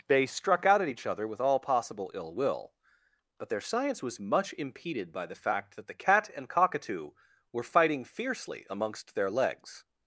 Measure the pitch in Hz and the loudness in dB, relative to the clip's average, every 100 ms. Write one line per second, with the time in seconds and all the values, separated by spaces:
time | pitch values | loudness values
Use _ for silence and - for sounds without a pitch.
0 | _ 135 131 - - 180 190 202 170 117 | _ 2 4 -2 0 4 6 4 4 -2
1 | 110 92 110 107 131 135 - 123 - 101 | -4 -2 -4 0 2 2 2 0 0 -8
2 | 90 95 82 90 135 65 52 _ _ _ | -8 -8 -8 -2 -2 -2 -8 _ _ _
3 | _ _ _ _ 107 104 - 226 277 247 | _ _ _ _ -4 -4 -2 -2 -2 -4
4 | 127 107 101 160 196 - 139 - 170 135 | -6 -6 0 0 0 -8 -10 -8 -8 -6
5 | 87 95 85 90 107 98 - - - - | -6 -8 -8 -4 -2 -2 -4 -18 -14 -2
6 | - 202 208 - 135 - 180 - - 90 | 4 4 2 -12 -2 2 4 2 -4 -6
7 | 73 _ _ _ _ 120 - 170 165 143 | -8 _ _ _ _ -8 2 4 6 2
8 | 117 - 254 233 - - - 98 110 104 | -6 -8 -6 -6 -8 -12 -8 -4 -4 -6
9 | - - 98 113 113 - - - _ _ | -8 -2 0 2 0 -2 -14 -20 _ _